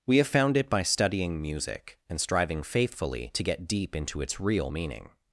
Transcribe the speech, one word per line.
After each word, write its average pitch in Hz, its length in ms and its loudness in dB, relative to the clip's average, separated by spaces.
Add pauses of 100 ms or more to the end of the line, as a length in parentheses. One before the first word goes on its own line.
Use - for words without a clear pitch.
We 127 100 6
have 143 100 6
found 139 300 4
it 135 120 0
by 101 120 2
studying 92 600 0
music 76 580 -6 (100)
and 82 100 -4
striving 80 440 0
faithfully 69 720 -2
to - 100 -2
get 87 240 -2
deep 98 280 -2
into 76 260 -4
its - 180 -6
real 95 320 0
meaning. 71 420 -6 (220)